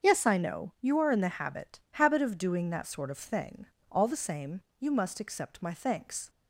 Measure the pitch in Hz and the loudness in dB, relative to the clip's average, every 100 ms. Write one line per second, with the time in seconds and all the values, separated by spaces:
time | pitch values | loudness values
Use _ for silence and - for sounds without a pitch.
0 | 381 403 240 190 170 - 165 _ 254 294 | 6 6 4 2 0 -4 -8 _ 0 2
1 | 302 226 180 - 143 139 - - _ - | 4 2 2 -2 -6 -6 -12 -20 _ 4
2 | 302 302 269 180 185 175 175 170 - - | 4 6 0 0 -2 0 -2 -4 -8 -8
3 | 139 139 - 202 - - - _ _ - | -6 -8 -4 -4 -4 -14 -20 _ _ 2
4 | 214 294 - 147 143 185 _ _ 285 269 | 2 0 -6 -6 -8 -10 _ _ -2 0
5 | 185 - 214 - 143 - 170 170 262 185 | 0 -4 -10 -8 -10 -8 -8 -4 -4 -4
6 | - - - _ | -6 -12 -12 _